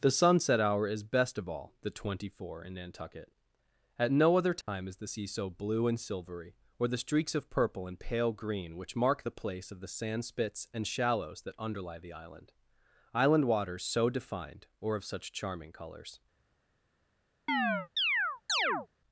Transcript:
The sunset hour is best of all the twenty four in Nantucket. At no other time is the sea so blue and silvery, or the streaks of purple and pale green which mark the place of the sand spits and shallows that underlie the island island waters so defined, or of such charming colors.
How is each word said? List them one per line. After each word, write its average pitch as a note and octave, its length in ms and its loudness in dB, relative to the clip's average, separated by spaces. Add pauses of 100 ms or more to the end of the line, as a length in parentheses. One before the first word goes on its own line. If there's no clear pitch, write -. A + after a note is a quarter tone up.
The C3+ 100 6
sunset E3+ 480 6
hour G#2 280 4
is G#2 160 -2
best B2+ 340 0
of F2+ 100 -6
all D2 360 -8
the G#2 80 -2
twenty G2+ 360 -4
four E2+ 380 -10
in F#2 80 -10
Nantucket. F2+ 580 -12 (680)
At A#2+ 120 2
no D#3 240 6
other F3+ 160 4
time F#2+ 360 -4
is F#2 80 -8
the G#2 120 -10
sea G2+ 220 -6
so G2 220 -4
blue A2 400 0
and A#2 100 2
silvery, F2 560 -8 (240)
or B2 80 2
the B2 100 0
streaks D#3 380 0
of D3 140 -2
purple G#2 360 0
and F2+ 140 -8
pale A#2 320 0
green G2+ 460 -4
which F2+ 180 -10
mark B2+ 280 2
the - 160 -6
place F#2 340 -6
of F#2 80 -12
the F#2 80 -10
sand A2+ 340 -4
spits - 500 -4
and A2 140 -2
shallows G#2+ 540 0
that - 180 -12
underlie G2 400 -6
the E2+ 140 -12
island D#2+ 400 -16 (600)
island D3 300 6
waters G2+ 400 2
so A#2 260 2
defined, F#2 580 -6 (120)
or A2 160 -2
of G2+ 80 -4
such - 300 -10
charming E2+ 400 -6
colors. E2 480 -14 (3000)